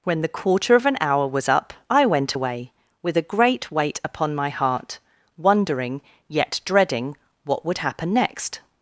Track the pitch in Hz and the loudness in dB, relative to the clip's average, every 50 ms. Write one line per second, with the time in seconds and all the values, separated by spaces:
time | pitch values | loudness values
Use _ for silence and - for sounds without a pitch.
0 | _ 180 170 160 160 160 - - - 190 185 196 - - 240 240 240 285 269 - | _ -2 -2 -2 -2 -4 -6 -4 0 2 2 2 4 4 4 4 6 2 0 0
1 | - 147 139 143 139 135 131 139 135 - 135 147 - _ - - _ _ 247 285 | 0 2 2 2 0 0 -2 -2 2 2 2 2 0 _ -20 -20 _ _ 2 4
2 | 285 226 170 139 139 131 - 135 131 127 123 120 123 123 _ _ _ _ _ _ | 4 4 2 0 0 -2 -4 -4 -4 -4 -4 -6 -10 -14 _ _ _ _ _ _
3 | - 175 156 170 160 _ - 202 240 247 262 247 - - 151 156 147 151 - - | -6 0 0 0 -2 _ 2 4 4 4 4 -2 -6 -4 -2 0 0 0 -2 -6
4 | - - - - 156 151 151 147 143 143 139 - 139 131 127 - - - - - | -10 -10 -4 -2 -2 -2 0 -2 -4 -4 -2 0 0 0 0 -2 -6 -10 -18 -18
5 | _ _ _ _ _ _ _ - 160 190 202 208 202 165 147 127 127 123 131 143 | _ _ _ _ _ _ _ 2 2 4 4 4 2 0 -2 -4 -4 -6 -6 -10
6 | _ _ _ _ _ _ 151 151 - - - - _ - 185 202 190 - 135 117 | _ _ _ _ _ _ -2 -2 -2 -2 -4 -10 _ 2 2 2 2 2 0 -4
7 | 123 139 147 _ _ _ _ _ _ 139 139 - - 160 175 - - 139 - - | -4 -6 -10 _ _ _ _ _ _ -4 -4 -4 -2 -6 -6 -2 -4 -6 -4 -4
8 | 151 170 202 254 - - - - - - - - _ _ _ _ | -4 -2 0 0 0 -2 -4 -8 -10 -10 -12 -14 _ _ _ _